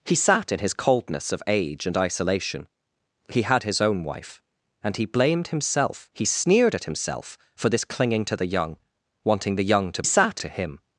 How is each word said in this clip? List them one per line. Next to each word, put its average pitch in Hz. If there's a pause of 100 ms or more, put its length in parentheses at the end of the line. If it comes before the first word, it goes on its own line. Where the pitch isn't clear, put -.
He 180
sat -
in 98
his 101
coldness 117
of -
age 92
and 90
isolation. 92 (640)
He 120
had 123
his 104
own 107
wife. 73 (420)
And 104
he 113
blamed 156
himself, -
he -
sneered 220
at 92
himself, - (180)
for -
this 110
clinging 113
to 110
the 92
young, 85 (460)
wanting 104
the 98
young 98
to 90
sat -
to -
him. 82 (180)